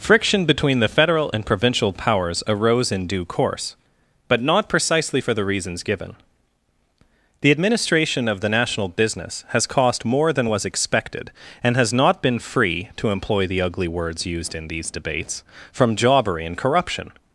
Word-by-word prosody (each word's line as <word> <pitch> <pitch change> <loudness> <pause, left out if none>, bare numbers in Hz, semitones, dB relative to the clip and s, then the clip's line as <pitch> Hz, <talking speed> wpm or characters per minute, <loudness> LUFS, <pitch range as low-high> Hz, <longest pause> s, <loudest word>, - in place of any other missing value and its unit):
Friction 210 -3 +4
between 145 -4 +3
the 110 - +4
federal 155 +3 +3
and 110 0 -4
provincial 110 -1 +1
powers 90 -4 -1
arose 115 +3 +2
in 95 -3 -3
due 90 +1 -4
course, - - -3 0.5
but 125 -2 +3
not 195 - +2
precisely 160 -4 +1
for 120 -1 -1
the 105 -2 -2
reasons 95 -3 -4
given. - - -5 1.3
The 145 - +6
administration 160 - +2
of 100 -3 -2
the 105 - -1
national 110 -2 0
business 110 +4 -3
has - - +1
cost 125 -3 +1
more 145 +7 +2
than 130 -6 -1
was 105 -3 -1
expected, - - -2 0.3
and 120 +1 +2
has 125 -2 +3
not 185 +9 +4
been 125 -9 0
free, 100 -6 -1
to 120 - -2
employ 100 0 -1
the 95 0 -2
ugly 90 0 -3
words 85 0 -5
used 85 -2 -6
in 80 -1 -10
these 80 0 -6
debates, - - -6 0.3
from 115 -4 +2
jobbery 110 -8 +3
and 85 +1 -9
corruption. - - -1
115 Hz, 165 wpm, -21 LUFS, 95-140 Hz, 1.3 s, The